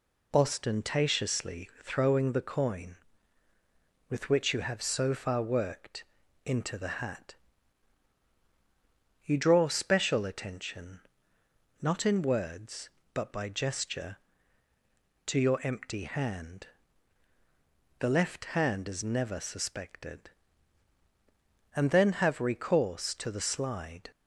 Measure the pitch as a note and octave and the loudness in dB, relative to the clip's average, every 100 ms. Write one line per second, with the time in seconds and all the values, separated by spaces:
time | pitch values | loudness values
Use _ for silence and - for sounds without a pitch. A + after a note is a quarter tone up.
0 | _ _ _ C#3+ C3+ - B2 G#2+ - D3 | _ _ _ 4 4 0 -2 -2 0 2
1 | A2 - G2+ - F#2+ E2+ F2+ - - - | 2 0 0 -4 -4 -10 -12 -16 -6 2
2 | C3 C3+ C3+ B2+ - - C3 F#2 F2 F2+ | 4 4 2 0 -2 0 0 -2 -10 -16
3 | _ _ _ _ _ _ _ _ _ _ | _ _ _ _ _ _ _ _ _ _
4 | _ B2 - C#3 - A#2+ G2 A#2 - - | _ -8 2 2 2 -2 -4 -6 -4 0
5 | C3 C3 - B2 A2+ B2 F#2+ - - - | 0 0 0 0 2 0 0 -6 -14 -18
6 | - _ _ _ - B2+ - G2+ F#2 - | -18 _ _ _ -2 -2 -2 -6 -6 -4
7 | A2+ E2+ - - _ _ _ _ _ _ | -6 -8 -16 -20 _ _ _ _ _ _
8 | _ _ _ _ _ _ _ _ _ _ | _ _ _ _ _ _ _ _ _ _
9 | _ _ - D3 D#3+ E3+ D#3 - - F#3+ | _ _ 0 2 8 8 6 0 2 2
10 | - B2 G2 - G2+ F#2 - F2+ F2 F#2 | 4 2 0 -6 -10 -8 -10 -10 -14 -16
11 | _ _ _ _ _ _ _ _ D3 F3 | _ _ _ _ _ _ _ _ -2 2
12 | G#3+ G3+ C#3 A#2+ E2+ F2 G#2+ - - _ | 2 2 4 2 0 -10 -14 -14 -16 _
13 | _ - G#2+ G#2 G#2 G2+ C3+ - - G2 | _ -6 -6 -6 -6 -2 -2 -2 -6 -6
14 | E2+ G2 _ _ _ _ _ _ _ _ | -10 -14 _ _ _ _ _ _ _ _
15 | _ _ - C#3 C3 C3 C3 B2 - G#2+ | _ _ 0 4 4 4 0 -4 -6 -8
16 | F2+ C#3+ C3 F#2 E2 F#2+ - _ _ _ | -6 -2 -2 -4 -10 -14 -18 _ _ _
17 | _ _ _ _ _ _ _ _ _ _ | _ _ _ _ _ _ _ _ _ _
18 | B2 D3 F3+ - - E3 D3+ G2 F#2+ F#2 | 2 4 2 -4 -4 2 2 2 -4 -6
19 | G#2+ A#2+ A#2+ F#2 - F#2+ - - F2+ - | -2 -2 -2 -6 -8 -6 -6 -6 -12 -12
20 | D#2+ D#2 - _ _ _ _ _ _ _ | -14 -14 -18 _ _ _ _ _ _ _
21 | _ _ _ _ _ _ _ - C#3+ F3+ | _ _ _ _ _ _ _ 0 4 6
22 | G3+ F3+ F3 C#3 B2 A#2 - E3+ G#2 E2+ | 4 4 0 2 -2 -2 2 2 2 -4
23 | - - A#2+ G#2 - - C3+ G#2 E2 E2+ | -8 -6 -6 -4 -4 -2 -2 -4 -8 -12
24 | - _ | -18 _